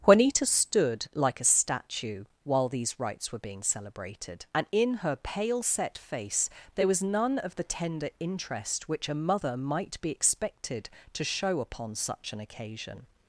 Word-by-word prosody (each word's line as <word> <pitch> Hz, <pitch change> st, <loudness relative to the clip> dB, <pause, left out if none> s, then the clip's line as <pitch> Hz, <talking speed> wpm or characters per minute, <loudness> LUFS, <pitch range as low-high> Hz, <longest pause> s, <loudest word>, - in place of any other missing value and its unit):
Juanita 245 Hz, +7 st, +8 dB
stood 120 Hz, -, +4 dB
like -, -, +1 dB
a -, -, -10 dB
statue 100 Hz, -2 st, +4 dB, 0.2 s
while 135 Hz, -3 st, +2 dB
these 120 Hz, -3 st, -3 dB
rites 125 Hz, -, -5 dB
were 120 Hz, -3 st, -9 dB
being 100 Hz, -3 st, -11 dB
celebrated, 100 Hz, -4 st, -4 dB
and 155 Hz, -, +2 dB
in 235 Hz, +4 st, +3 dB
her 165 Hz, -, -2 dB
pale 225 Hz, -, -3 dB
set 235 Hz, -, +1 dB
face -, -, -1 dB, 0.3 s
there 195 Hz, -1 st, +3 dB
was 190 Hz, 0 st, +3 dB
none 220 Hz, +7 st, +1 dB
of 185 Hz, 0 st, -6 dB
the 175 Hz, -, -5 dB
tender 160 Hz, -3 st, -4 dB
interest 160 Hz, -, -4 dB
which 155 Hz, -1 st, -3 dB
a 150 Hz, -, -2 dB
mother 155 Hz, -5 st, -1 dB
might 145 Hz, +8 st, -4 dB
be -, -, -4 dB
expected -, -, +1 dB, 0.2 s
to -, -, -4 dB
show 190 Hz, -3 st, 0 dB
upon 110 Hz, -2 st, -8 dB
such -, -, -4 dB
an 105 Hz, -, -10 dB
occasion. 110 Hz, +1 st, -11 dB
150 Hz, 165 wpm, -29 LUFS, -, 0.3 s, Juanita